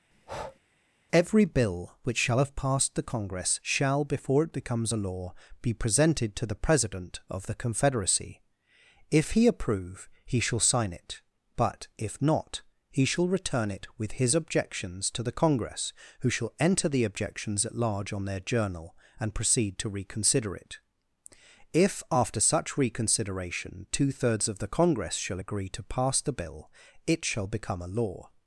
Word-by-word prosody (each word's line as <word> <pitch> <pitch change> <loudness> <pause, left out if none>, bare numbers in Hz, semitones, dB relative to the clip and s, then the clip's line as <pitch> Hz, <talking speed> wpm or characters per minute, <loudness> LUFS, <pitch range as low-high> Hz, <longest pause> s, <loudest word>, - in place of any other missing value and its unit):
Every 175 +6 +6
bill 105 - -2
which 120 - -3
shall 120 +2 +3
have 140 0 +1
passed 135 0 +1
the 160 - -2
Congress 100 -9 -1
shall, 140 +1 +2
before 145 +1 +1
it 165 - -12
becomes 120 -4 -2
a 115 - -1
law, 90 -2 -6 0.3
be 120 - 0
presented 120 +1 +3
to 120 - -4
the 105 - -5
President 105 - 0
of 95 +2 -8
the 115 - -5
Confederacy; 120 -3 +1 0.7
if 155 -1 +3
he 225 +2 +5
approve, 95 - -1 0.2
he 125 - 0
shall 115 +2 +1
sign 110 -5 +4
it; - - -13 0.3
but, - - -1
if 110 +3 -7
not, 150 +2 0 0.3
he 135 -1 +2
shall 175 +6 +2
return 140 - -1
it 95 - -11
with 110 +4 -7
his 125 +2 +5
objections 110 - -1
to 120 - -5
the 120 0 -4
Congress, 145 -9 0 0.3
who 125 - 0
shall 115 -2 -2
enter 175 +3 +4
the 130 -5 +2
objections 105 0 -2
at 110 - -8
large 105 -3 -2
on 100 -1 -5
their 95 -1 -5
journal, 95 -6 -3 0.2
and 110 -4 -4
proceed 105 -2 +2
to 115 - -3
reconsider 100 +1 +1
it. - - -14 0.9
If, - - +3
after - - +2
such - - +4
reconsideration, 100 -6 -1
two 140 -2 +2
thirds 115 -5 +1
of 110 -4 -6
the - - -6
Congress 170 -1 +2
shall 90 - -3
agree 95 +1 -7
to 95 - -10
pass 130 +1 +1
the - - -3
bill, - - -11 0.4
it 165 0 +1
shall 100 -6 -1
become 100 -3 -6
a 90 - -10
law. 105 -1 -5
115 Hz, 160 wpm, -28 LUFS, 100-135 Hz, 0.9 s, Every